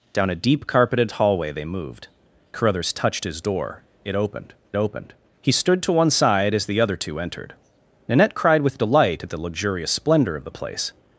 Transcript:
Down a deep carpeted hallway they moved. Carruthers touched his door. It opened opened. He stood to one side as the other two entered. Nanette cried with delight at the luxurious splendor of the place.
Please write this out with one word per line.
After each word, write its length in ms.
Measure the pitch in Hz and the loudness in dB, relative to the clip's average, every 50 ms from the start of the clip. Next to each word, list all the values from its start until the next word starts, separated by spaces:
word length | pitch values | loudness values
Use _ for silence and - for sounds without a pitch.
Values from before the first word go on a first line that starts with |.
| _ _ _ | _ _ _
Down 160 | 101 95 95 | -2 0 0
a 60 | 87 | -2
deep 320 | 82 82 120 151 143 - | -2 0 0 0 0 -2
carpeted 440 | - - 127 123 120 131 120 120 110 | 0 2 2 4 4 2 0 0 -2
hallway 400 | - - 110 101 101 87 80 76 | 0 0 2 2 2 0 -2 -6
they 140 | 73 76 73 | -6 -8 -8
moved. 420 | 82 92 95 80 65 58 - - _ _ _ _ _ _ _ _ _ | -6 -8 -8 -8 -8 -12 -14 -20 _ _ _ _ _ _ _ _ _
Carruthers 400 | - - 120 110 95 90 80 - | -4 0 0 2 2 0 -4 -4
touched 320 | - - - 113 - - - | -4 0 0 0 0 -2 -6
his 180 | 95 78 80 | -6 -8 -4
door. 420 | - 104 98 87 65 53 - - _ _ _ _ _ | -4 -2 -2 -2 -4 -6 -8 -14 _ _ _ _ _
It 120 | 101 95 | -4 -2
opened 380 | 101 104 101 - 60 - - - _ _ _ - | -2 -2 -2 -4 -10 -14 -14 -20 _ _ _ -2
opened. 380 | 101 107 101 - 64 - - - _ _ _ _ _ | 0 0 0 -2 -8 -14 -14 -20 _ _ _ _ _
He 100 | - 139 | 0 0
stood 300 | 127 - - 185 185 185 - | 0 2 2 2 2 2 2
to 80 | - | 0
one 180 | 175 160 165 156 | 2 4 4 4
side 440 | - - 151 123 101 98 98 104 104 | 4 4 2 4 4 2 2 2 0
as 120 | 104 - | -2 -2
the 140 | - 101 107 | -2 0 0
other 160 | 117 101 92 | 0 0 0
two 220 | - - 90 76 78 | -6 -6 -8 -6 -6
entered. 340 | 87 85 - - 50 - - _ _ _ _ _ _ _ _ _ _ | -8 -8 -8 -12 -14 -14 -18 _ _ _ _ _ _ _ _ _ _
Nanette 260 | - 113 139 202 214 - | 2 4 4 4 4 2
cried 280 | - - 170 156 156 | 0 4 4 4 4
with 160 | 143 139 - | 2 0 0
delight 460 | - 117 107 131 156 131 98 82 - - | 0 0 4 4 4 4 4 0 -4 -6
at 60 | 80 | -10
the 80 | 80 | -8
luxurious 540 | 78 82 87 80 80 98 101 95 90 78 - | -6 -6 -8 -6 -4 -2 -2 -2 -2 -4 -4
splendor 440 | - - _ 147 160 156 127 95 78 | -6 -4 _ 2 4 4 4 2 -2
of 80 | 69 69 | -6 -8
the 80 | 80 | -12
place. 400 | - - - 52 50 - - - _ _ _ _ _ | -12 -10 -10 -8 -8 -8 -8 -10 _ _ _ _ _